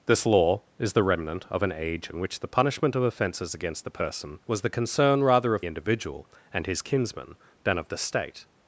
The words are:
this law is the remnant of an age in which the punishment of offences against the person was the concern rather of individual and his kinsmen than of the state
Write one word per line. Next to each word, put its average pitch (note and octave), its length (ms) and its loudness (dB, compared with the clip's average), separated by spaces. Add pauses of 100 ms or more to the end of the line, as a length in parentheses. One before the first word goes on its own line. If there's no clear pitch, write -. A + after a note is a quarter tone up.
this - 180 4
law G2 380 6 (160)
is G#2+ 140 -2
the A2 100 4
remnant E2+ 460 0
of F#2 120 -2
an F#2+ 100 0
age D#2+ 380 -6
in E2 100 -8
which F#2 200 -6
the - 80 -8
punishment C3+ 480 0
of B2+ 80 0
offences F#2+ 500 -2
against E2 300 -8
the - 80 -10
person D2+ 560 -8
was A2 140 -2
the A#2 80 -2
concern C#3 540 2
rather B2 300 4
of G2+ 120 -2
individual D#2+ 640 -4 (260)
and F2+ 140 -2
his F2+ 140 -2
kinsmen G#2+ 540 -4 (280)
than F#2+ 140 2
of D#2+ 120 -6
the - 80 -6
state - 480 -6 (220)